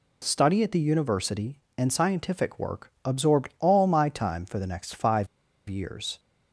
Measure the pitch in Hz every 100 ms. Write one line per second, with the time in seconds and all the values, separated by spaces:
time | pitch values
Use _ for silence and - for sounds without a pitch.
0 | _ _ - - 143 202 214 175 151 156
1 | 139 98 - 104 107 143 _ - 127 -
2 | 175 185 - 185 - - - - - _
3 | 127 131 151 147 - _ 170 202 190 160
4 | 147 - 98 85 90 104 92 87 - -
5 | 117 110 98 _ _ _ - 98 92 -
6 | - - _ _ _